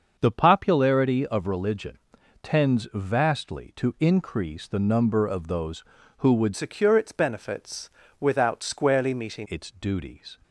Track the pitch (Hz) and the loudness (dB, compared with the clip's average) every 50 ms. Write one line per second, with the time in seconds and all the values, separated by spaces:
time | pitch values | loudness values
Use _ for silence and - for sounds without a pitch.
0 | _ _ _ _ - 120 - - - 170 190 196 - - 175 143 131 135 135 135 | _ _ _ _ 0 0 2 6 6 6 6 6 4 0 2 4 4 4 4 2
1 | 135 131 127 127 143 - 117 107 85 98 98 92 92 104 107 98 - - - _ | 2 2 0 0 -2 -2 -2 -2 -2 -2 -4 -2 -2 -4 -4 -4 -8 -14 -14 _
2 | _ _ - _ _ _ _ _ - - - 156 147 135 127 117 113 - - 104 | _ _ -20 _ _ _ _ _ -6 0 2 2 4 4 2 0 0 -4 -8 -8
3 | 95 92 110 123 151 160 147 - - - - 69 60 - _ - - 123 - _ | -4 -2 0 0 2 0 0 -2 -6 -10 -10 -10 -10 -14 _ -4 -4 -4 -2 _
4 | 156 165 185 190 - - - 120 90 78 78 87 - - - 101 101 101 110 117 | 2 2 2 2 0 -2 -4 -4 -4 -4 -8 -12 -10 -6 -4 0 0 2 2 2
5 | 120 113 104 110 107 101 98 92 82 82 92 85 82 80 82 - _ _ _ - | 2 2 2 2 0 0 -2 -6 -4 -4 -4 -4 -4 -6 -8 -12 _ _ _ -20
6 | - _ _ _ - 135 123 110 113 107 98 - 160 - - - 208 208 220 220 | -20 _ _ _ 2 2 4 4 2 0 -2 -4 -10 -10 -4 0 2 4 4 4
7 | 214 - - - 165 135 110 98 - - 107 - _ - - - - - _ _ | 2 -2 -2 -2 -2 -2 -2 -8 -8 -8 -10 -10 _ -14 -16 -16 -16 -18 _ _
8 | _ _ _ _ 143 143 135 139 123 117 - _ - - - - 147 139 135 135 | _ _ _ _ -2 0 2 2 2 0 0 _ -8 -10 -6 0 2 2 2 2
9 | 127 131 127 123 113 107 - - 107 - 90 80 - - _ - - 101 98 90 | 2 0 -4 -4 -8 -10 -10 -12 -10 -8 -10 -10 -10 -14 _ -8 -4 -4 -4 -4
10 | 71 67 - - _ - - _ _ _ | -6 -8 -16 -18 _ -20 -20 _ _ _